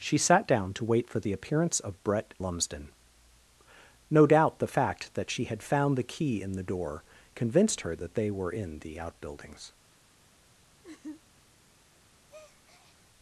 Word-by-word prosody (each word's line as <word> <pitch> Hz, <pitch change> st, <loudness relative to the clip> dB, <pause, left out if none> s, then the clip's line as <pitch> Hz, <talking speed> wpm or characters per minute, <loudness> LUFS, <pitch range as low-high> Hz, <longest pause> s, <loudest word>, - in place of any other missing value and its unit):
She 150 Hz, -, +1 dB
sat 175 Hz, +7 st, +6 dB
down 100 Hz, -, +1 dB
to 115 Hz, -, -6 dB
wait 115 Hz, +1 st, +2 dB
for -, -, -4 dB
the 105 Hz, -, -4 dB
appearance 155 Hz, -, 0 dB
of 100 Hz, -2 st, -12 dB
Brett 105 Hz, +1 st, -2 dB
Lumsden. 85 Hz, -6 st, -4 dB, 1.2 s
No 155 Hz, -1 st, +9 dB
doubt 155 Hz, 0 st, +6 dB
the -, -, -1 dB
fact -, -, -2 dB
that -, -, -5 dB
she -, -, -2 dB
had 110 Hz, -3 st, -8 dB
found 140 Hz, +3 st, +1 dB
the 125 Hz, -, 0 dB
key 120 Hz, -, -4 dB
in 95 Hz, 0 st, -8 dB
the 95 Hz, 0 st, -6 dB
door 90 Hz, -6 st, -6 dB, 0.3 s
convinced 175 Hz, -, +3 dB
her 85 Hz, -, -5 dB
that 85 Hz, +1 st, -11 dB
they 105 Hz, -3 st, -1 dB
were 95 Hz, -3 st, -5 dB
in 85 Hz, -8 st, -8 dB
the 80 Hz, -1 st, -13 dB
outbuildings. 85 Hz, 0 st, -13 dB
105 Hz, 145 wpm, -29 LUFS, 90-140 Hz, 1.2 s, No